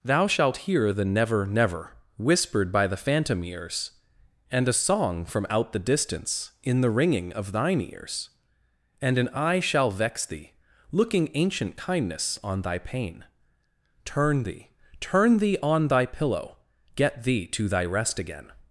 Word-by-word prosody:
Thou 140 Hz, +10 st, +4 dB
shalt 145 Hz, -10 st, +3 dB
hear 110 Hz, -, +1 dB
the 100 Hz, 0 st, -1 dB
"Never, 110 Hz, +1 st, +1 dB
never," 100 Hz, -, 0 dB, 0.2 s
whispered 110 Hz, -, +2 dB
by 100 Hz, 0 st, +4 dB
the 95 Hz, -, -4 dB
phantom 140 Hz, -, 0 dB
ears, 90 Hz, 0 st, -6 dB, 0.6 s
And 125 Hz, 0 st, +1 dB
a 125 Hz, -, +3 dB
song 85 Hz, -5 st, +2 dB
from 70 Hz, -, -3 dB
out -, -, 0 dB
the -, -, -2 dB
distance -, -, -1 dB
in 125 Hz, 0 st, +1 dB
the 125 Hz, -2 st, +3 dB
ringing 115 Hz, -, +1 dB
of 100 Hz, -1 st, -7 dB
thine 160 Hz, -, +1 dB
ears; -, -, -7 dB, 0.7 s
And 130 Hz, -2 st, +1 dB
an 125 Hz, 0 st, +2 dB
eye 165 Hz, +6 st, +1 dB
shall 135 Hz, -7 st, +3 dB
vex 110 Hz, +3 st, -2 dB
thee, 75 Hz, -1 st, -12 dB, 0.4 s
looking 195 Hz, -4 st, +2 dB
ancient 175 Hz, +7 st, -1 dB
kindness 145 Hz, -, -2 dB
on 95 Hz, -1 st, -3 dB
thy 90 Hz, -1 st, -3 dB
pain. 90 Hz, -1 st, -8 dB, 0.8 s
Turn 145 Hz, -2 st, +1 dB
thee, 95 Hz, -6 st, -10 dB, 0.3 s
turn 215 Hz, +4 st, +5 dB
thee 205 Hz, -2 st, +2 dB
on 155 Hz, +1 st, +3 dB
thy 130 Hz, -2 st, +4 dB
pillow; 145 Hz, -3 st, -4 dB, 0.4 s
get 120 Hz, -, 0 dB
thee 120 Hz, -9 st, 0 dB
to 110 Hz, -2 st, -2 dB
thy 90 Hz, -1 st, +1 dB
rest 110 Hz, +5 st, -1 dB
again. -, -, -10 dB
125 Hz, 155 wpm, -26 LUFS, 100-155 Hz, 0.8 s, turn